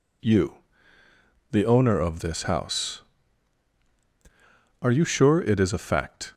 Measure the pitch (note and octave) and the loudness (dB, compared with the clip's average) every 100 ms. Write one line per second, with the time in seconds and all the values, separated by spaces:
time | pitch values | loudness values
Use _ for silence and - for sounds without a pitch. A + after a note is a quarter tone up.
0 | _ _ A2+ A2 D#2 - _ _ _ _ | _ _ 2 2 2 -6 _ _ _ _
1 | _ _ _ _ _ G#2+ G#2+ A#2+ B2+ G2 | _ _ _ _ _ -2 2 2 2 0
2 | E2 E2 E2+ D#2+ - E2+ G1+ - - - | -2 -4 -8 -6 -4 -6 -6 -8 -8 -12
3 | _ _ _ _ _ _ _ _ _ _ | _ _ _ _ _ _ _ _ _ _
4 | _ _ _ _ _ _ _ _ B2 B2 | _ _ _ _ _ _ _ _ -2 0
5 | E3+ - C#3 E3 - G2 F#2 F2+ - D#2+ | 0 4 4 4 0 0 0 -2 -4 -4
6 | - _ - | -4 _ -18